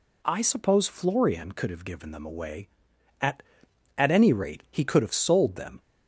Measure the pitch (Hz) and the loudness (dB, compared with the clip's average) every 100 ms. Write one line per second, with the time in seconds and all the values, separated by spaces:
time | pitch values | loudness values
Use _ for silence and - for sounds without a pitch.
0 | _ _ - 180 233 220 - 196 196 - | _ _ -4 -2 -4 -2 2 2 2 -2
1 | 180 220 226 82 78 - 113 82 92 85 | 0 2 0 0 -8 -6 -6 -6 -10 -10
2 | 78 78 78 82 78 76 101 _ _ _ | -12 -12 -10 -10 -8 -10 -14 _ _ _
3 | _ _ 143 - _ _ _ _ _ - | _ _ -4 -4 _ _ _ _ _ 0
4 | 143 180 226 107 76 - - - 135 160 | 2 6 6 4 -2 -10 -8 -4 2 2
5 | 110 - - 185 131 92 - 190 _ _ | 2 -2 2 4 4 -2 -12 -14 _ _